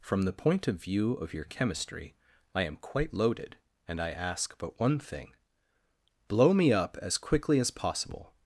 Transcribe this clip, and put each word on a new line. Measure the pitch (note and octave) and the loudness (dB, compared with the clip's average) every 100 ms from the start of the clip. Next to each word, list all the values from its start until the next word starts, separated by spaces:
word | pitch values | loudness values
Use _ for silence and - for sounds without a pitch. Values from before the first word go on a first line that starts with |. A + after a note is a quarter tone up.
From | - G2 | 0 0
the | F#2+ | 0
point | - D3+ F#3+ - | 0 0 2 -2
of | F2+ | -4
view | - G2 G#2+ | -2 0 0
of | B2+ - | -2 -6
your | D2+ | -8
chemistry, | D2+ - B2 - - B2 - _ _ _ _ | -10 -4 -2 -2 -8 -10 -14 _ _ _ _
I | F#2 | -2
am | E2+ | -2
quite | D#2+ - C3+ D#3 | -6 -6 -4 -2
loaded | F#2+ A2+ - - - _ _ - | 0 0 0 -8 -16 _ _ -8
and | E2+ | -4
I | E2 | -4
ask | E2 F2+ F2 - - | -4 -4 -4 -6 -6
but | E2+ - | -10 0
one | A#2+ D3 | 0 0
thing: | - D2 C2 _ _ _ _ _ _ _ _ _ _ | -4 -12 -12 _ _ _ _ _ _ _ _ _ _
blow | G#2+ C#3+ | 6 8
me | G3 E3 | 8 6
up | G2+ F2 - | 4 2 -6
as | F#2+ - | -4 -4
quickly | - D3+ - C#3+ | 0 0 4 2
as | B2 | 2
possible!" | - F2+ - - - - _ | -2 -4 -4 -6 -10 -14 _